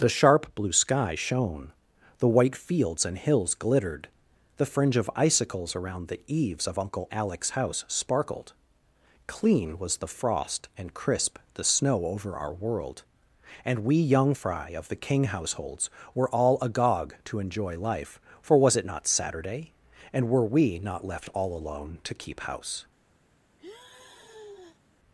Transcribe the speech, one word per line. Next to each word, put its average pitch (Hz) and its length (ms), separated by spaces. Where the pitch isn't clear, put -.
The 120 80
sharp 147 460
blue 101 160
sky 127 420
shone, 80 600
the 120 160
white 123 220
fields 110 500
and 92 140
hills 113 340
glittered, 98 540
the 143 80
fringe 139 320
of 113 180
icicles 110 600
around 90 320
the - 180
eaves 135 400
of 98 140
Uncle 98 320
Alec's 104 400
house 117 360
sparkled. - 640
Clean 104 500
was 90 200
the - 100
frost - 680
and 90 200
crisp - 420
the - 100
snow 120 440
over 98 280
our 73 200
world; 90 480
and 117 220
we 147 120
young 135 360
fry 85 400
of 82 200
the - 120
King 139 220
households 80 680
were 127 160
all 123 320
agog 110 540
to 110 140
enjoy 95 400
life 92 420
for 151 200
was 131 180
it 95 80
not 85 220
Saturday, 95 680
and 127 160
were 123 160
we 113 320
not 92 280
left 90 280
all 92 240
alone 76 460
to - 100
keep - 280
house? - 440